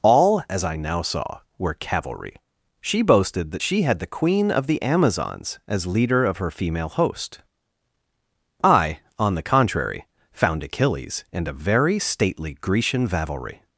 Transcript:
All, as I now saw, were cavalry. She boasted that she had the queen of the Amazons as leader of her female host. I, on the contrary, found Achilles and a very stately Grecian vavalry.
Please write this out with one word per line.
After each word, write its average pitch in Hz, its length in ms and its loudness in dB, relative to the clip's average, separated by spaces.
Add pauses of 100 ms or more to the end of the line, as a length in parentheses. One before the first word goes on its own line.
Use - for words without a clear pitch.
All, 165 460 6
as 92 140 -2
I 80 120 -4
now 80 260 -4
saw, - 380 -6 (180)
were 90 180 -2
cavalry. 60 600 -6 (440)
She - 240 -2
boasted 95 480 4
that 87 120 -6
she 196 220 0
had 120 160 2
the 92 80 -8
queen 202 440 0
of 135 160 0
the 156 140 0
Amazons 113 880 0
as 92 200 -2
leader 120 380 2
of 95 120 0
her 87 140 -2
female 82 380 -2
host. - 520 -4 (1200)
I, 90 380 4 (180)
on 104 160 2
the 78 80 -4
contrary, 76 640 0 (240)
found 80 320 0
Achilles - 720 -4
and 85 160 -4
a 71 40 -8
very 117 460 0
stately 80 600 -2
Grecian 117 460 0
vavalry. 73 560 -6 (140)